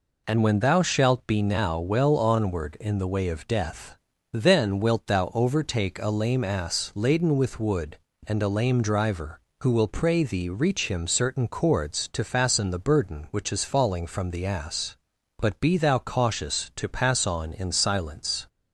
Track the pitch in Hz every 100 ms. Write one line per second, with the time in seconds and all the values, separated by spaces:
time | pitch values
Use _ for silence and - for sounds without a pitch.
0 | _ _ - 113 110 104 127 180 175 -
1 | 131 127 - 107 101 107 95 82 87 107
2 | 143 151 110 113 104 87 76 - 107 101
3 | 92 98 90 80 - 110 82 - - -
4 | _ _ _ 117 147 185 107 98 113 117
5 | - 98 92 113 123 151 151 123 95 -
6 | 107 107 113 131 98 98 85 - - 101
7 | 120 165 170 139 127 - 110 92 76 -
8 | _ _ - 107 101 104 123 123 107 104
9 | 110 90 76 - _ _ 127 117 107 -
10 | 165 170 143 92 87 95 175 190 - 90
11 | 85 - 123 135 117 - 165 107 76 -
12 | - - 113 127 127 - 98 90 139 151
13 | 92 76 76 104 - 101 - 139 123 87
14 | 85 - 90 87 92 95 76 - - -
15 | _ _ _ - 110 - 147 180 151 131
16 | - - 120 - 73 - - - 104 -
17 | 127 127 101 85 80 80 92 - 107 98
18 | 78 73 - - - _ _